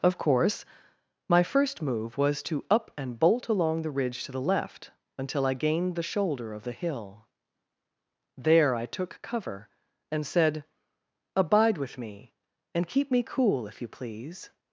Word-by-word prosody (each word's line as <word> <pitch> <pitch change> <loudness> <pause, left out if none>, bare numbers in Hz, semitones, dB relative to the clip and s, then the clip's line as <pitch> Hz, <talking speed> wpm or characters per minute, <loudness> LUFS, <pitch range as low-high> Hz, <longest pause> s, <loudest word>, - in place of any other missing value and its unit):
Of 180 0 +4
course, 145 - +2 0.6
my 175 0 +7
first 275 +3 +1
move 115 -5 -3
was 145 +1 +2
to 155 -4 -3
up 220 +3 +3
and 125 -5 -6
bolt 225 +9 +4
along 165 -7 +1
the 160 - -3
ridge 130 -3 -2
to - - -10
the 130 0 -4
left 185 +8 -2 0.3
until 135 +1 -2
I 130 - +2
gained 160 +6 0
the 170 - -2
shoulder 150 - -2
of 105 0 -10
the 120 - -4
hill. 115 - -6 1.1
There 155 -1 +5
I 115 0 -3
took 180 +9 -6
cover, 105 - -6 0.4
and 150 -1 -2
said, 155 -1 +2 0.7
"Abide 210 +3 +5
with 135 -3 -6
me, 105 -4 -11 0.4
and 170 0 0
keep 275 +6 0
me 245 -1 +4
cool, 205 - +1
if 105 - -15
You 120 - -6
please!" 125 - -10
155 Hz, 165 wpm, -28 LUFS, 125-180 Hz, 1.1 s, my